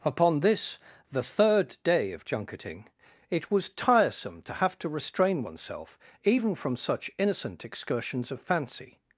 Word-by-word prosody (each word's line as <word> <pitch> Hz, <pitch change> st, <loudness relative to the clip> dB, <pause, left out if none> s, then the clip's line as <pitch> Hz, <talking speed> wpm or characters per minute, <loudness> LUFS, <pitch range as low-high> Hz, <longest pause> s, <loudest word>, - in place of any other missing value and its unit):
Upon 160 Hz, +1 st, +4 dB
this, 210 Hz, +6 st, +2 dB, 0.3 s
the -, -, -1 dB
third 210 Hz, -2 st, +3 dB
day 170 Hz, -, +3 dB
of -, -, -12 dB
junketing, -, -, -7 dB, 0.4 s
it 165 Hz, +1 st, -3 dB
was 195 Hz, -3 st, +2 dB
tiresome 195 Hz, -, +3 dB
to -, -, -10 dB
have 185 Hz, 0 st, 0 dB
to 170 Hz, -, -4 dB
restrain 165 Hz, +2 st, +1 dB
oneself 80 Hz, -9 st, -10 dB, 0.2 s
even 220 Hz, -1 st, +3 dB
from 130 Hz, -6 st, -3 dB
such -, -, -2 dB
innocent 195 Hz, -, -1 dB
excursions 125 Hz, +1 st, -4 dB
of 135 Hz, -1 st, -7 dB
fancy. 170 Hz, -8 st, -3 dB
170 Hz, 145 wpm, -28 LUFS, 135-200 Hz, 0.4 s, Upon